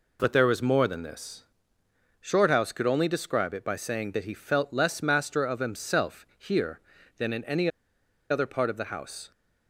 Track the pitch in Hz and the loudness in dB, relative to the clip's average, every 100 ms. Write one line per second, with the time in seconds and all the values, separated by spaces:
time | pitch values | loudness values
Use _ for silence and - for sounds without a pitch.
0 | _ _ 127 135 127 113 127 135 120 85 | _ _ 2 6 4 4 2 2 2 -2
1 | 80 - - - _ _ _ _ _ _ | -10 -12 -16 -18 _ _ _ _ _ _
2 | _ _ - 185 196 131 113 - 120 139 | _ _ 0 4 6 4 2 0 0 2
3 | 165 170 - 123 90 95 - 98 - 113 | 0 -2 -2 -2 -2 -4 -6 -6 -4 -4
4 | 107 104 104 101 - 143 143 120 160 - | -2 -4 -6 -12 0 0 0 0 0 0
5 | 151 147 - 147 131 123 123 101 - 170 | 0 0 0 -2 -2 -2 -4 -6 -2 0
6 | 87 - - _ - 196 85 80 _ - | 0 -6 -20 _ -2 -2 -2 -8 _ -20
7 | - _ 113 113 113 151 175 _ _ _ | -20 _ -4 -4 -4 -2 -2 _ _ _
8 | _ _ _ 139 135 - 120 110 107 95 | _ _ _ -2 -2 0 -2 -2 -8 -8
9 | 65 - - _ _ _ | -10 -16 -18 _ _ _